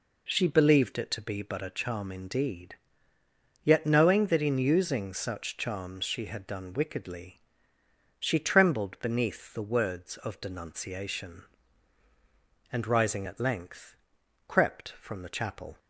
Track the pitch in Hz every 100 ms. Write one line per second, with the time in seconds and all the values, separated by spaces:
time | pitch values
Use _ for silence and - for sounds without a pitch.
0 | _ _ - - 175 160 147 147 123 -
1 | 107 - 104 101 101 95 95 - - 110
2 | 98 92 95 127 139 87 90 - _ _
3 | _ _ _ _ _ _ - 151 156 151
4 | 165 202 202 165 147 131 131 170 180 123
5 | 98 95 - 104 - - - 101 92 95
6 | - - 104 104 92 98 92 101 156 -
7 | 95 87 87 - _ _ _ _ _ _
8 | _ _ - 156 - 196 190 120 98 -
9 | 117 117 113 - - - 104 120 101 90
10 | - - 117 - 98 90 85 - - 92
11 | 98 - 92 85 - _ _ _ _ _
12 | _ _ _ _ _ _ _ 123 107 117
13 | 110 101 95 - 127 104 87 - - _
14 | _ _ _ _ - - 143 - - -
15 | - 98 90 - 107 - 82 78